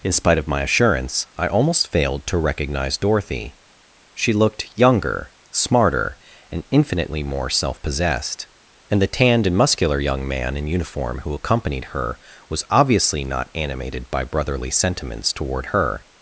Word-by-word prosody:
In 95 - -1
spite 90 -2 +4
of 80 - -3
my 70 -2 -1
assurance, 65 -2 +2
I - - 0
almost 165 +3 +3
failed 70 -1 0
to 90 - -1
recognize 75 -3 -2
Dorothy. 105 0 -2 0.6
She - - +1
looked 110 0 +1
younger, 125 -3 +3 0.2
smarter - - +2 0.3
and - - -6
infinitely 90 - +1
more 70 -2 -5
self - - 0
possessed, 75 -2 -2 0.5
and 100 -1 +3
the 95 - +3
tanned 120 -4 +4
and 90 - 0
muscular 85 - +3
young 65 -1 -2
man 65 0 -3
in 75 +1 -5
uniform 65 -7 -4
who 75 - -5
accompanied 75 - -2
her - - -6 0.3
was - - -3
obviously 75 -3 +4
not 65 -1 -5
animated 65 -5 -6
by 65 - -1
brotherly 65 +1 -4
sentiments 90 -8 0
toward 65 -1 -6
her. - - -1
75 Hz, 150 wpm, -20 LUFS, 65-95 Hz, 0.6 s, spite